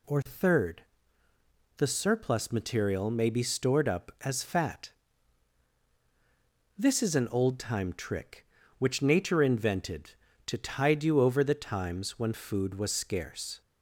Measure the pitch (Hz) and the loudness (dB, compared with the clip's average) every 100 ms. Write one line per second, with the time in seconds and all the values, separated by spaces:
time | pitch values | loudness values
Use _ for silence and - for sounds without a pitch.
0 | - 143 - - 185 165 87 - _ _ | -2 -2 -2 0 4 4 2 -6 _ _
1 | _ _ _ _ _ _ _ - 135 - | _ _ _ _ _ _ _ -4 -2 0
2 | 196 226 - 113 - 113 - 117 101 95 | 0 0 0 -2 -2 -4 -2 0 2 0
3 | 104 117 113 117 123 - 131 143 139 90 | 0 0 0 0 -2 -2 0 2 0 -4
4 | - _ 139 131 - 175 143 - - _ | -8 _ -6 -6 -2 -2 -2 -6 -18 _
5 | _ _ _ _ _ _ _ _ _ _ | _ _ _ _ _ _ _ _ _ _
6 | _ _ _ _ _ _ _ - 262 262 | _ _ _ _ _ _ _ 0 2 4
7 | 214 151 117 123 127 127 107 107 92 - | 2 2 2 2 2 0 -4 -2 -2 -6
8 | - 90 - - _ _ _ _ 131 - | -6 -8 -8 -20 _ _ _ _ -2 0
9 | 139 165 196 170 139 117 107 98 - 80 | 2 2 2 2 4 4 2 0 -4 -10
10 | - _ _ _ - 113 - - 139 156 | -12 _ _ _ -8 -8 -8 0 2 2
11 | 156 151 127 131 139 147 - 101 90 90 | 4 4 4 4 2 0 -2 -4 -4 -6
12 | 95 - 113 110 - 101 95 95 104 - | -8 -4 -4 -4 -4 -2 -2 -4 -4 -4
13 | - 95 73 - - - _ _ | -4 -6 -6 -12 -12 -14 _ _